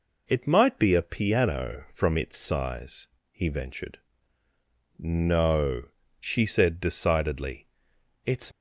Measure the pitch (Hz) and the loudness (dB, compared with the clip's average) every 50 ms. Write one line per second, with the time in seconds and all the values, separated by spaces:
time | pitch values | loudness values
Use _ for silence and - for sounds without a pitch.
0 | _ _ _ _ _ _ 131 123 - 143 156 196 240 269 - _ - 98 87 85 | _ _ _ _ _ _ -2 -2 0 2 4 6 4 4 2 _ 2 4 4 2
1 | - _ - - 104 101 107 123 127 101 71 65 64 58 57 64 - - - - | 2 _ -6 -2 0 0 2 2 2 0 0 -4 -6 -6 -8 -12 -14 -18 -4 0
2 | 98 85 80 80 - _ - - - - - 69 65 65 62 60 62 - - - | 0 2 2 0 -2 _ -4 -4 -2 -2 -2 -2 -2 -4 -6 -8 -12 -12 -12 -14
3 | - _ _ _ _ _ _ - 92 80 71 71 65 65 - - - - - _ | -14 _ _ _ _ _ _ -4 -2 -2 -2 -4 -6 -6 -10 -10 -12 -12 -12 _
4 | _ _ _ _ _ _ _ _ _ _ _ _ _ _ _ _ _ _ _ - | _ _ _ _ _ _ _ _ _ _ _ _ _ _ _ _ _ _ _ -8
5 | 82 82 85 85 82 85 85 85 82 80 80 78 73 69 64 60 - - _ _ | -4 -2 0 0 2 2 4 4 4 4 2 2 2 0 -2 -4 -8 -14 _ _
6 | _ _ _ _ - - - 123 110 98 - - 95 85 82 87 - 85 - - | _ _ _ _ -10 -4 0 0 0 0 4 2 2 2 2 -2 -4 -4 -4 0
7 | - 87 82 80 78 76 73 67 71 69 60 - _ _ _ _ _ _ _ _ | 0 0 2 2 0 -2 -4 -4 -8 -8 -10 -12 _ _ _ _ _ _ _ _
8 | _ _ _ _ _ - 131 - - - - _ | _ _ _ _ _ -6 -4 -4 -4 -8 -6 _